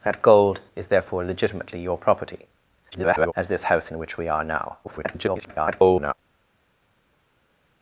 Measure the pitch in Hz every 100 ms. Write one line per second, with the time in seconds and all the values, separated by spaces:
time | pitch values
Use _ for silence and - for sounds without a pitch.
0 | 208 - - 104 101 95 - - 90 95
1 | - 92 90 90 107 95 - 87 87 87
2 | - 95 - 90 - _ _ _ _ -
3 | 92 - 85 87 90 90 - 85 - 82
4 | 80 - 82 78 78 78 - - - 78
5 | - - - 92 - - 78 - 92 92
6 | 73 - _ _ _ _ _ _ _ _
7 | _ _ _ _ _ _ _ _